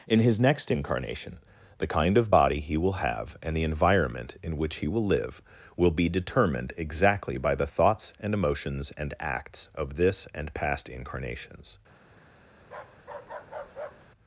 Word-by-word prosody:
In 110 - +5
his 115 -1 +5
next 140 +4 +4
incarnation 70 -3 -4 0.4
the - - -3
kind 90 +8 +3
of 115 -3 +3
body 75 - +6
he 75 +1 -4
will 95 +3 0
have - - -4
and 80 +1 -5
the 80 - 0
environment 80 -5 +1
in 80 -2 -6
which 80 +1 -3
he - - -5
will 110 +6 0
live 100 - -1 0.4
will 90 0 +5
be 85 +1 +1
determined 85 -8 0
exactly 85 +1 +1
by 65 - +1
the - - -1
thoughts - - +2
and 105 -1 -4
emotions 70 -7 -2
and 75 -1 -7
acts - - -4
of 70 - -7
this 95 +2 +2
and 75 +1 -9
past - - -2
incarnations. 65 -1 -11
80 Hz, 145 wpm, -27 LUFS, 75-95 Hz, 0.4 s, body